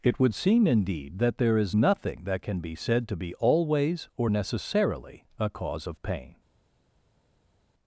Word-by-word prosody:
It 125 - +2
would 130 -3 +4
seem, 220 - +4
indeed, 95 - 0
that 120 0 +2
there 115 -3 +3
is 105 -3 0
nothing 115 - +2
that 95 0 -3
can 95 -4 -4
be 80 -1 -8
said 115 +6 -1
to 105 - -4
be 85 +1 -7
always 155 +5 +2
or 120 -3 +1
necessarily 105 -2 -1
a 110 - 0
cause - - -7
of - - -9
pain. 65 - -7
110 Hz, 160 wpm, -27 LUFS, 95-130 Hz, -, would